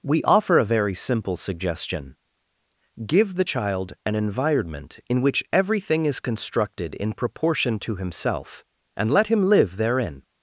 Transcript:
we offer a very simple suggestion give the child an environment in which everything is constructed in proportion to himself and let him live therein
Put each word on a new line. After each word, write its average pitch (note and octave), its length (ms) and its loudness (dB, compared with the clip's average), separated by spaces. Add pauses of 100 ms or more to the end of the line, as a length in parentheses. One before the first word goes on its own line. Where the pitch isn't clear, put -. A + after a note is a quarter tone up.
we D3 200 0
offer F#3 340 4
a B2 80 4
very G#2 300 2
simple G#2 420 0
suggestion E2 760 -4 (880)
give F#3 300 2
the F3 100 0
child G2 500 -2 (120)
an G#2+ 100 0
environment G#2+ 920 -2
in B2 120 2
which C3+ 300 2
everything F#3 540 0
is C#3+ 160 0
constructed G#2+ 760 -4
in G#2+ 180 -4
proportion B2 680 -2
to G#2+ 160 -4
himself F2+ 680 -4 (320)
and A2 160 0
let G3 160 2
him G#3+ 160 2
live E3 320 4
therein G#2+ 480 -2 (200)